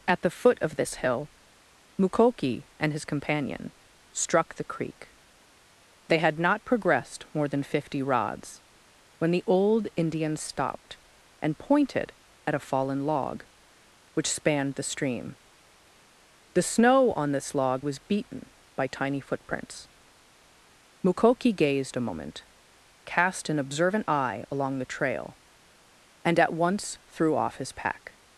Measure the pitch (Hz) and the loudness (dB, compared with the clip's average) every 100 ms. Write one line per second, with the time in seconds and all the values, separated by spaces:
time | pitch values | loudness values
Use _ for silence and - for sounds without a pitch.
0 | - 180 175 - 247 - 160 151 131 - | 2 2 0 4 2 4 -2 -2 -4 -2
1 | 127 120 147 - - _ _ _ - - | -2 -2 -4 -14 -20 _ _ _ -12 0
2 | 190 - 233 - 135 113 - - 156 147 | 2 4 4 4 -2 -2 -8 -4 -2 -2
3 | - 147 - 151 139 - - - - _ | -4 -4 -2 -2 -2 -6 -12 -16 -20 _
4 | - - - 170 165 - - - - - | -12 -6 2 2 2 -8 -10 -6 -8 -8
5 | - - - _ - _ _ _ _ - | -20 -20 -20 _ -20 _ _ _ _ -20
6 | - 160 165 151 175 214 - 247 185 135 | 0 4 4 2 0 0 0 2 4 2
7 | - - - 156 147 139 135 147 - 143 | 0 -16 -8 -4 -2 -2 -2 -4 -2 -4
8 | 135 123 104 - - - - - _ _ | 0 0 0 -6 -12 -18 -20 -20 _ _
9 | _ _ 165 175 - 185 202 220 202 - | _ _ 0 0 2 4 4 2 0 -2
10 | 165 160 156 156 - - 135 - - - | -2 -2 -4 -4 -6 -4 -4 -6 -16 -20
11 | - - _ _ 156 151 - 285 285 - | -20 -20 _ _ -4 -4 2 2 2 -2
12 | - - _ - - 147 - 135 135 135 | -6 -12 _ -8 -4 -4 -2 -2 0 -2
13 | 139 151 127 - - _ _ - - _ | 0 -2 -2 -8 -14 _ _ -20 -20 _
14 | _ - - - 170 147 139 135 135 - | _ -4 -2 -2 0 0 -2 -4 -6 -4
15 | 143 117 - - - - - _ _ _ | -4 -4 -8 -14 -20 -20 -20 _ _ _
16 | _ _ _ _ _ 180 - - 233 269 | _ _ _ _ _ 0 2 4 6 6
17 | 247 151 147 139 - 143 131 131 143 139 | 4 2 0 -2 -2 0 0 0 -4 -8
18 | - 208 - 110 - - - - 135 - | -2 -4 -2 -14 -14 -20 -12 -4 -4 -2
19 | 135 139 - 127 - - - - - - | -2 -2 -4 -8 -6 -8 -8 -16 -18 -20
20 | - - _ _ _ _ _ _ _ _ | -20 -20 _ _ _ _ _ _ _ _
21 | 180 - 226 254 247 190 147 139 131 127 | 0 4 4 6 0 4 2 2 -2 -4
22 | 113 80 73 - - - _ - - _ | -4 -6 -10 -14 -20 -20 _ -20 -20 _
23 | - - 180 - - 151 135 143 180 214 | -4 0 0 0 -2 -2 -2 0 0 0
24 | - 151 127 104 - 139 139 135 127 - | 0 0 0 -4 -6 -4 -4 -4 -6 -4
25 | 139 80 - - _ _ _ _ _ _ | -2 -2 -8 -16 _ _ _ _ _ _
26 | _ _ 170 170 160 160 175 202 - - | _ _ 2 4 4 2 0 0 -6 -14
27 | - - 160 131 113 - 131 - - - | -18 0 0 2 -2 -4 -12 -6 -6 -6
28 | - - - | -12 -20 -20